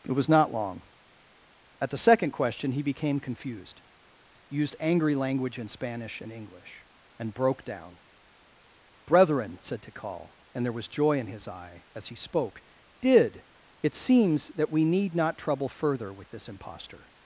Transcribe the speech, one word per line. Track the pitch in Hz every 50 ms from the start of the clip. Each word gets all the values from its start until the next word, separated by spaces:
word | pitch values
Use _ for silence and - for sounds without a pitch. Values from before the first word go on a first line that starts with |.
| -
It | - 135
was | 139 131 143
not | 160 156 151 147
long. | 127 113 104 98 92 - - - _ - - _ - - - _ _ - - _ _ _ _ - - -
At | 139 -
the | -
second | 131 - 233 233 220 190 151
question | - - 135 120 117 - - 135 123
he | 143
became | 143 143 135 - 156 147 139 143
confused, | - 131 120 - - 139 117 101 92 - - - - _ _ _ _ _ _ _ _ _ _ - _ _
used | 143 143 147 143 - -
angry | 160 160 175 175 156 151 147
language | 135 135 131 135 131 127 127 117
in | 131 113
Spanish | 104 - - 131 120 117 117 117 110 - -
and | 117 110
English, | 113 113 110 95 90 87 - - - - - _ _ _ _ _ _
and | - 117 110 104
broke | 127 131 131 131 - -
down. | 131 104 90 82 87 87 - - _ - _ _ _ _ _ _ _ _ _ _ _ - _ _ _ _ _ _
"Brethren," | - 156 180 190 156 151 131 110 95 90 -
said | - - 135 113
Tikal | - - - - - 104 92 85 80 82 - _ _ _ _
and | 127 120
there | 123
was | 113 117 110
joy | - - 147 147 151 147
in | 139 117
his | 98 110 104 -
eye, | - 90 90 90 87 85 82 - _ _
as | 110 -
he | - 117
spoke | - - - - 165 131 98 - - - - - - _ _ _ _
did | - 262 262 220 143 101 - - - _ _ - _ - - -
"it | - 151 -
seems | - - - 254 247 220 180 156 147 - -
that | - 165 156 -
we | 156 156 156
need | 160 170 190 202 190 165
not | 170 160 160 -
trouble | - - 160 143 135 139 127
further | - - - 147 139 120 113 98 98
with | 98 95 _
this | - 107 -
impostor. | - 101 95 - - 85 - - - - 78 - - _ _ -